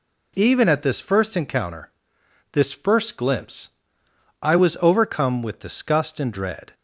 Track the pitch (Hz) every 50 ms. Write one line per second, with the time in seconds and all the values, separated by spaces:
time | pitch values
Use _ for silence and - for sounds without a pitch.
0 | _ _ _ _ _ _ _ 185 202 240 262 247 233 180 147 135 - 139 120 -
1 | - - 196 214 214 214 - 180 151 - - 127 98 87 82 82 78 _ _ _
2 | _ _ _ _ _ _ _ _ _ _ - 147 139 - - _ _ 196 214 226
3 | 214 - - - 123 131 135 101 117 - - - - - _ _ _ _ _ _
4 | _ _ _ _ _ _ _ _ - 151 165 175 185 165 - - 175 170 185 220
5 | 220 220 - - 143 127 127 123 117 110 101 _ - 101 - - - - 151 156
6 | 156 - - - 139 123 101 95 95 92 82 - - - _ _